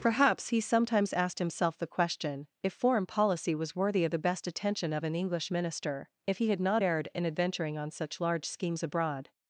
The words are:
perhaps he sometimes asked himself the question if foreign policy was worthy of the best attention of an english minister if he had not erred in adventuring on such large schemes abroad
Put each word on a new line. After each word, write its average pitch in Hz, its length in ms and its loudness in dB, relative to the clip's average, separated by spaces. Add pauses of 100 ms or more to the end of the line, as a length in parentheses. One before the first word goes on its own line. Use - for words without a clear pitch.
perhaps 233 480 2
he 233 100 2
sometimes 226 540 2
asked 180 240 0
himself 170 400 0
the - 80 -2
question 147 640 -2 (160)
if 190 80 0
foreign 240 340 2
policy 190 480 2
was 156 220 -4
worthy 190 300 2
of 156 80 0
the 165 60 0
best 180 280 -2
attention 180 460 -2
of 151 100 -2
an 160 140 -2
english 175 340 -2
minister 160 580 -2 (160)
if 190 140 -2
he 220 120 2
had 190 100 2
not 196 240 2
erred 165 320 2
in 175 100 0
adventuring 165 540 -2
on 151 120 -4
such - 300 -6
large 170 240 0
schemes 170 400 -4
abroad 151 460 -2 (200)